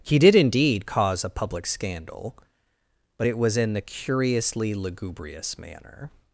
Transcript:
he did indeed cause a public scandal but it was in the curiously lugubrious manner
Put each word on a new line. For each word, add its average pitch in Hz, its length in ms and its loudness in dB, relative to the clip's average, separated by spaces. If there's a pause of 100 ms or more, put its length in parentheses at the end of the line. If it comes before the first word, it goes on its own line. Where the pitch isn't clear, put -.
he 147 160 2
did 190 160 10
indeed 131 500 4
cause 95 380 0
a 90 60 -6
public 87 360 -6
scandal 90 720 -8 (800)
but 117 100 0
it 117 120 0
was 117 200 2
in 110 160 2
the 101 80 -2
curiously 120 920 -2
lugubrious 90 840 -8
manner 82 520 -16 (240)